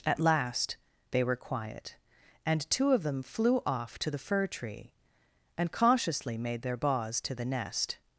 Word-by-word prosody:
At 155 0 +2
last 155 -7 +2 0.3
they 125 0 +3
were 125 0 +1
quiet, 115 -3 -8 0.5
and 160 -1 +1
two 275 +1 +4
of 245 -10 +4
them 140 -3 -2
flew 230 - +2
off 120 -3 -3
to 155 - -1
the 145 - -3
fir 195 +7 0
tree, 110 - -9 0.6
and 175 -1 0
cautiously 170 - +3
made 120 0 -4
their 125 -1 -3
baws 120 -4 0
to 135 - -4
the 120 0 -5
nest. 125 -7 -2
135 Hz, 170 wpm, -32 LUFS, 120-165 Hz, 0.6 s, two